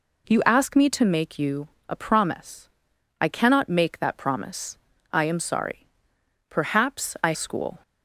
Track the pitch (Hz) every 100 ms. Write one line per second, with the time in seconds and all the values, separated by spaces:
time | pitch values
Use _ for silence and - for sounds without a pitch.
0 | _ _ - 226 - 240 269 277 285 -
1 | 220 165 160 - 143 139 147 _ - 160
2 | - 220 180 - - - _ _ _ _
3 | _ _ 165 - 233 277 - 170 165 -
4 | 139 - 135 131 - - - - _ _
5 | _ 165 156 170 - - 52 - _ _
6 | _ _ _ _ _ - 151 214 254 -
7 | - - 165 160 - - - - _ _